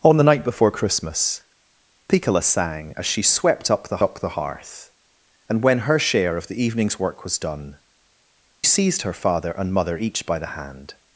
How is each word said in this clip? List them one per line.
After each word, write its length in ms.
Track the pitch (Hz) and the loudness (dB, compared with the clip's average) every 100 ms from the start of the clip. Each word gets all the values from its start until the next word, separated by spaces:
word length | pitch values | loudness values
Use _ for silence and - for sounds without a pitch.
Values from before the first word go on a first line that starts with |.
On 140 | 160 156 | 6 8
the 60 | |
night 200 | 147 143 | 6 6
before 280 | 117 - 110 | 0 2 2
Christmas, 720 | - 104 - 80 - - - _ _ _ _ _ _ - | 4 -2 -2 -4 -4 -4 -4 _ _ _ _ _ _ 0
Piccola 340 | 185 127 92 | 0 2 2
sang 540 | - - 85 78 78 - | 2 0 -2 -6 -12 -8
as 80 | |
she 160 | 90 - | -4 0
swept 480 | 104 - 175 - - | 2 4 2 2 0
up 180 | 110 - | -2 -2
the 140 | 101 | 0
up 200 | 101 - | 0 0
the 140 | 92 | -6
hearth, 580 | - 73 71 - - - _ _ _ _ _ _ | -4 -6 -10 -16 -20 -20 _ _ _ _ _ _
and 160 | 113 | 2
when 180 | 131 123 | 2 2
her 180 | 113 151 | 2 0
share 400 | - 113 90 85 | 2 2 0 -2
of 80 | - | -6
the 180 | 110 | -2
evening's 340 | 117 113 104 - | -2 0 -2 0
work 240 | 92 - | -4 -4
was 140 | 92 - | -8 -6
done, 400 | 82 76 71 71 _ _ _ _ _ _ _ _ | -4 -6 -12 -16 _ _ _ _ _ _ _ _
seized 380 | - - 190 - | 0 2 2 0
her 120 | 101 | -4
father 400 | 87 98 85 85 85 | -2 0 0 -2 -4
and 160 | 95 | -2
mother 240 | 95 87 82 | 0 0 -2
each 280 | 110 - | -4 -4
by 140 | - 82 | -4 -4
the 160 | 78 | -4
hand. 400 | 80 69 67 71 - _ | -10 -12 -14 -18 -20 _